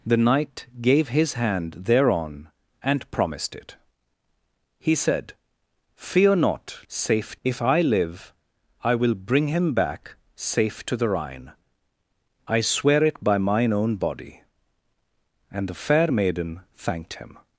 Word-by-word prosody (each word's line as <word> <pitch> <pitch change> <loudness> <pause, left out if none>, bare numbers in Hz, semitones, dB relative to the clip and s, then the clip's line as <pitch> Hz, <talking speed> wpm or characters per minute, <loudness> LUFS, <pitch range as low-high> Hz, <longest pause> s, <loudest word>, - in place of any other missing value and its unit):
The 115 +1 +3
knight 130 +5 +1
gave 135 +4 +4
his 155 +4 +2
hand 95 -9 -2
thereon, 85 - +1 0.3
and 140 0 -1
promised - - -2
it. - - -16 1.0
He 160 - +2
said, - - -1 0.6
"Fear 200 +2 +4
not, 165 - -1
safe; 110 -1 -1
if 130 0 -2
I 135 +8 +4
live, 90 - -1 0.5
I 120 +1 +3
will 120 0 +2
bring 130 +10 0
him 170 0 0
back - - -2 0.2
safe 110 -1 -1
to 125 - -2
the 115 -1 0
Rhine. 65 -9 -5 1.0
I 115 0 +2
swear 145 +6 +4
it 155 -1 +1
by 105 -1 +3
mine 105 +4 +2
own 110 +1 0
body." - - -6 1.1
And 100 -1 -4
the 90 - -9
fair 150 - +2
maiden 90 - -1 0.2
thanked 85 -1 -6
him. - - -17
115 Hz, 135 wpm, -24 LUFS, 95-140 Hz, 1.1 s, gave